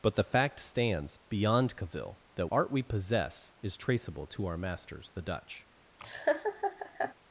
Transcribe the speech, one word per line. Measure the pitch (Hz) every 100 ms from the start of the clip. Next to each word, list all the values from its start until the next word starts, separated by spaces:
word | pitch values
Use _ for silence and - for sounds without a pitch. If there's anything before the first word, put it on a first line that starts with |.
But | 110
the | -
fact | - 127 143 -
stands | - - 117 85 71 -
beyond | - 104 107 117 127
cavil | - 87 78 - 95 -
that | - 85
art | 113 170
we | 139
possess | 127 107 92 113 69 - - -
is | 101 -
traceable | - 120 - 73 71
to | - 92
our | 85
masters, | 92 87 - 76 -
the | -
Dutch. | 85 82 - - - - - - - - - 302 427 - 392 - - - - - -